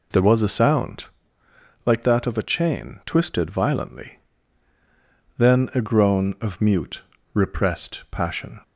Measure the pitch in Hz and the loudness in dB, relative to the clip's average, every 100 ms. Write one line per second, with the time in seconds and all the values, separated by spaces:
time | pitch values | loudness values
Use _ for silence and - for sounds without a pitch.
0 | _ 101 95 113 104 - 120 151 - - | _ 2 4 4 0 2 2 2 -4 -12
1 | - _ _ _ _ _ _ _ - 117 | -20 _ _ _ _ _ _ _ 0 0
2 | 127 117 123 110 - - 165 92 57 - | 2 0 0 -4 -4 -2 -2 -2 -8 -14
3 | - 165 170 - 82 98 117 147 - - | -2 0 0 -2 -2 -2 0 -2 -6 -12
4 | - - _ _ _ _ _ _ _ _ | -16 -18 _ _ _ _ _ _ _ _
5 | _ _ _ - 120 127 127 127 107 110 | _ _ _ 2 4 4 2 -2 2 4
6 | 101 95 95 98 110 92 107 95 - - | 4 4 0 -4 -8 0 2 2 -2 -14
7 | _ _ _ 107 95 - 95 82 - - | _ _ _ -2 0 0 -2 -2 -10 -12
8 | - - 87 - - 107 _ | -12 -6 -6 -6 -12 -18 _